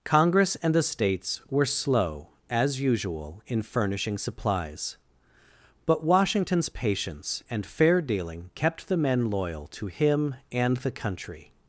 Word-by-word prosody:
Congress 175 +5 +5
and 165 -1 +3
the 165 0 +5
States 100 - -1
were 140 +1 +3
slow, 110 - 0 0.2
as 130 +3 +1
usual, 95 - -2
in 115 -3 -1
furnishing 105 -2 -2
supplies. 90 -7 -3 0.9
But 160 -1 +2
Washington's 180 -1 +3
patience 100 -9 -3
and 105 -5 -4
fair 160 - +5
dealing 90 - -5
kept 160 +2 -1
the 185 - +1
men 130 -7 +2
loyal 85 -7 -4
to 105 - -7
him 145 +5 +1
and 125 0 +1
the 130 0 -3
country. 95 -6 -8
120 Hz, 135 wpm, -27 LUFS, 95-150 Hz, 0.9 s, Congress